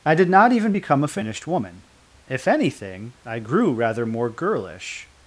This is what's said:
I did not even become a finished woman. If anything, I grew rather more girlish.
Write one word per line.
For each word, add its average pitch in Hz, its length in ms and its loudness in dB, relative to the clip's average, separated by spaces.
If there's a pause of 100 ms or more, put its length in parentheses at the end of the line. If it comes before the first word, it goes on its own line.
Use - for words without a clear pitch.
I 156 100 4
did 180 140 4
not 202 220 8
even 226 220 2
become 147 320 0
a 147 60 -2
finished 110 400 -8
woman. 98 340 -4 (480)
If 131 160 -4
anything, 117 680 -2 (120)
I 117 140 -8
grew 151 320 0
rather 117 340 0
more 113 240 -2
girlish. 110 800 -6 (180)